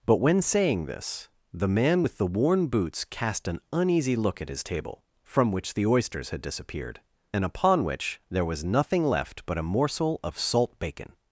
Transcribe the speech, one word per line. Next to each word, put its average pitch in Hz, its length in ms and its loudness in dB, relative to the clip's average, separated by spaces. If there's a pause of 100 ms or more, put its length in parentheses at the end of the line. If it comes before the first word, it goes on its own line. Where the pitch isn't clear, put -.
But 113 120 6
when 160 260 4
saying 135 440 2
this, - 420 -10 (240)
the 95 160 0
man 139 360 4
with - 160 -2
the 98 100 2
worn 151 400 2
boots 104 360 0
cast - 440 -4
an 85 120 -4 (120)
uneasy 165 440 2
look 107 240 0
at 69 100 -8
his 69 140 -6
table, - 400 -8 (200)
from 120 280 2
which 92 220 -4
the 104 120 0
oysters 110 440 0
had 69 120 -6
disappeared, 67 580 -10 (340)
and 95 100 0
upon 175 400 2
which - 360 -6 (100)
there 87 160 0
was 80 180 -4
nothing 147 420 2
left 90 400 -2
but 82 120 -4
a 80 60 -2
morsel 143 580 -2
of 85 160 -6
salt - 400 0
bacon. - 360 -10 (180)